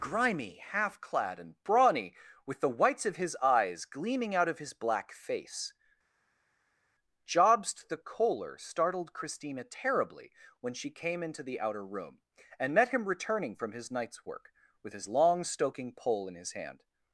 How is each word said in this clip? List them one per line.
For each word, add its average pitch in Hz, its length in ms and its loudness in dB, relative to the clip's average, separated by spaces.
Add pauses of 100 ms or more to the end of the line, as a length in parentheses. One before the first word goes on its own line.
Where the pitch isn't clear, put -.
Grimy, 165 540 0
half - 440 -4
clad, 98 380 -2
and 85 260 -16
brawny, 196 520 6 (320)
with 135 120 -6
the 131 160 2
whites 220 300 4
of 190 120 0
his 170 220 -4
eyes 110 460 4
gleaming 220 480 -4
out 175 160 4
of 160 80 -4
his 147 160 -12
black 110 380 -2
face, - 640 -6 (1500)
Jobst 202 640 4
the 160 100 -6
Kohler 110 600 -2
startled 175 560 -2
Christina 143 520 -8
terribly 123 680 -4 (300)
when 123 120 -4
she 147 180 -8
came 170 300 -4
into 156 220 -8
the 127 160 -6
outer 104 260 -4
room, 92 360 -10 (400)
and 135 120 0
met 233 160 6
him 226 200 0
returning 180 480 -2
from 110 160 -6
his 117 180 -12
night's 120 340 -6
work, - 280 -14 (300)
with 104 100 -10
his 98 160 -12
long 165 340 4
stoking 135 500 -2
pole 104 360 -2
in 90 60 -12
his 87 180 -12
hand. 73 320 -10 (280)